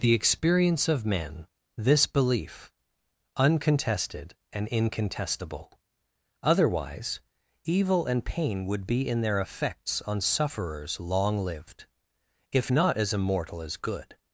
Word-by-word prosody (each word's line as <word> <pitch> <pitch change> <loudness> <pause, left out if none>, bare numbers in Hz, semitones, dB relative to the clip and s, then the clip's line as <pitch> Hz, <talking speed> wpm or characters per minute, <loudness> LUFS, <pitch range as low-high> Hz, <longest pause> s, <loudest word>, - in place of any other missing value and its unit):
The 115 -1 +5
experience 170 +8 +4
of 145 -9 0
men 80 -6 -3 0.3
this 140 +6 +6
belief 125 -5 -1 0.7
uncontested, 140 - +1 0.2
and 105 +1 -4
incontestable. 110 -3 -3 0.7
Otherwise, - - +1 0.5
evil 185 +1 +1
and 125 -1 -1
pain 105 - -3
would 100 0 -4
be 125 +3 0
in 120 -1 -1
their 105 -3 0
effects 95 - -2
on 105 0 -4
sufferers 85 - 0
long 95 +3 -1
lived, 85 -3 -10 0.7
if 130 -1 +1
not 165 +8 +3
as 105 -2 0
immortal 95 -4 -2
as 80 -2 -5
good. - - -7
110 Hz, 115 wpm, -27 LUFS, 95-140 Hz, 0.7 s, this